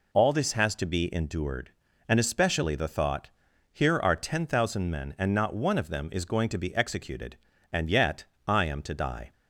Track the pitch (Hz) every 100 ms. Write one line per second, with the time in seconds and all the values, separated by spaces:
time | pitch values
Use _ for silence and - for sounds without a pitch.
0 | _ 101 123 147 - 113 107 - 87 87
1 | 85 85 78 82 73 64 62 _ _ _
2 | - 117 117 - 180 - 82 73 78 -
3 | 73 71 - _ _ _ _ - 160 165
4 | 95 82 - 160 165 127 113 104 90 76
5 | 69 73 95 104 110 104 160 202 82 78
6 | 78 92 85 113 113 95 90 - - 92
7 | - 64 62 - _ _ _ 85 80 110
8 | 90 73 - _ - 104 82 71 73 73
9 | 69 60 57 _